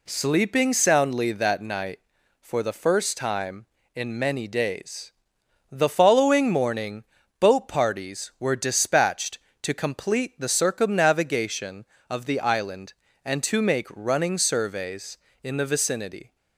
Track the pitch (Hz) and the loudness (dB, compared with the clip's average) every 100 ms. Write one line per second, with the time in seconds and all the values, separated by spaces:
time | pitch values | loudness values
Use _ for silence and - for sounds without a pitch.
0 | - - 139 160 214 262 262 247 180 151 | -10 -4 0 2 2 2 2 2 4 6
1 | 139 123 120 104 107 98 110 98 95 92 | 4 0 -2 0 0 0 -4 -6 -6 -10
2 | _ _ _ _ - 120 110 - 160 190 | _ _ _ _ -6 -4 -4 -2 0 2
3 | 208 - 120 101 95 98 110 _ _ - | 0 -4 -4 -2 -4 -10 -18 _ _ -8
4 | 120 113 135 139 107 120 110 92 - - | -6 -2 -2 -2 -4 -2 -2 -4 -10 -14
5 | - _ _ _ _ _ _ 135 151 - | -14 _ _ _ _ _ _ -2 0 6
6 | 185 247 277 285 269 160 120 113 104 104 | 6 8 6 4 2 2 0 -2 -6 -10
7 | _ _ _ _ 196 262 - 151 117 98 | _ _ _ _ 4 4 0 0 0 0
8 | 92 98 - _ 131 131 131 117 - 156 | -8 -12 -14 _ -4 -2 -2 -2 2 4
9 | 107 90 - - _ _ - 143 151 135 | 4 0 -10 -10 _ _ -6 -4 -6 -6
10 | - 226 254 _ 175 - 175 185 220 196 | -2 -2 -2 _ -2 0 0 0 0 4
11 | 160 156 156 135 113 - 98 98 - _ | 4 4 0 -2 -2 -6 -10 -12 -20 _
12 | _ 123 120 139 120 113 101 95 95 _ | _ -8 -4 -2 2 0 -2 -10 -14 _
13 | _ _ 135 139 - 214 214 135 - 107 | _ _ -6 -4 0 0 2 0 -2 -8
14 | 110 139 170 185 - 123 110 98 92 98 | -2 0 0 -2 0 0 -2 -4 -8 -10
15 | - - _ _ 131 139 139 147 - 123 | -14 -20 _ _ -6 -4 -2 0 -2 -4
16 | 98 - - _ _ | -6 -12 -18 _ _